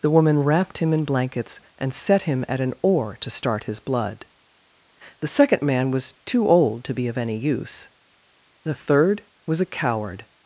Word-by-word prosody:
The 150 - +2
woman 155 -1 +6
wrapped 160 +7 +1
him 160 -1 +1
in 155 -1 +1
blankets 130 -4 -3 0.2
and 135 -1 -4
set 195 +7 +2
him 135 -7 -1
at 130 +1 -3
an 130 -1 -1
oar 160 - +1
to - - -4
start 110 -4 -3
his 105 0 -6
blood. 110 -5 -4 0.9
The 155 - -4
second 285 - +4
man 130 -2 +1
was 130 0 -3
too 240 -4 +1
old 145 -9 +5
to - - -4
be 125 -1 -3
of 120 - -5
any 115 -3 -3
use. 140 +2 -4 0.7
The 155 - -3
third 155 +9 +3 0.2
was 160 +2 -1
a - - +3
coward. 105 - -4
135 Hz, 185 wpm, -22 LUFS, 120-160 Hz, 0.9 s, woman